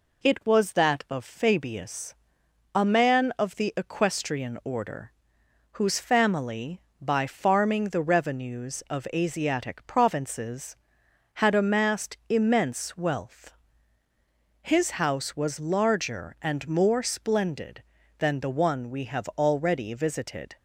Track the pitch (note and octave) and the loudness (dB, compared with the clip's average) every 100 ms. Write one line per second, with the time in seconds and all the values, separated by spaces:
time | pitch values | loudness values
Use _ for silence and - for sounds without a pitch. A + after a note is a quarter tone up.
0 | _ _ C4+ C4 A3 A3 G#3 - D#3 C#3+ | _ _ 2 2 4 4 4 2 2 2
1 | - C3+ - - A#3 F#3 C3+ G#2+ F2 - | -4 -10 -10 0 2 2 -2 -8 -10 -12
2 | - - _ _ _ _ _ - G3+ A3 | -14 -18 _ _ _ _ _ 0 2 4
3 | B3 B3+ B3+ - G#3 - G#3+ - - - | 4 4 0 -2 -4 -2 -4 -4 -8 0
4 | G3+ - - D3 B2 A#2+ C3 B2 G#2 - | 0 0 -6 -6 -6 -8 -4 -4 -6 -10
5 | - _ _ _ _ _ _ - G3+ - | -14 _ _ _ _ _ _ -2 0 0
6 | - A#3+ A3+ E3+ A#2+ A2+ B2+ F3+ _ _ | 2 2 4 0 -4 -6 -8 -12 _ _
7 | C#3 C#3 C3+ - F#3+ G3 G#3 G#3+ G#3 F3 | -2 0 -2 -2 2 4 4 0 0 -2
8 | D#3 F3 D#3 C3 B2+ A#2+ B2 - - C#3+ | 4 2 2 -6 -6 -8 -8 -10 -6 -8
9 | - D#3+ E3+ E3 D3+ B2+ A#2+ - - B3+ | -4 -2 -2 0 -2 -2 -4 -12 -2 4
10 | A#3+ D3 C3+ - A2+ B2 - - _ _ | 4 2 -6 -8 -8 -8 -14 -18 _ _
11 | _ _ _ - G#3+ G#3 G3+ G#3 G#3+ G#3+ | _ _ _ 2 4 4 2 2 0 -2
12 | - - _ A3+ A3 A#3 D3 A#2 - - | -8 -14 _ 2 4 2 2 -4 -10 -4
13 | E3+ B2+ F2 - - _ _ _ _ _ | -2 -2 -6 -20 -20 _ _ _ _ _
14 | _ _ _ _ _ _ - E4 F4 - | _ _ _ _ _ _ 0 2 2 0
15 | D#3 C#3 - - D3+ C#3+ D#3 F#3+ A3 G#3 | 0 0 -4 -4 -4 -4 -2 2 2 2
16 | C#3+ G#2+ E2+ - D#3 D3 - D#3+ G3 A#3 | -2 -8 -12 -8 -4 -4 -2 2 4 2
17 | - - - G#3+ F#3 C#3 C#2 - _ _ | -2 -6 0 0 0 -4 -12 -16 _ _
18 | _ _ D3+ C#3 C3+ C3 E3+ C3+ A#2+ C3+ | _ _ -2 0 -4 0 0 0 -6 -8
19 | A#2+ C3 - - D3 D3 E3 E3+ G#2+ A#2+ | -6 -6 -6 2 2 4 0 0 -4 -2
20 | D#3 C#3 A#2+ F#2 C2+ - | -2 -4 -8 -10 -12 -16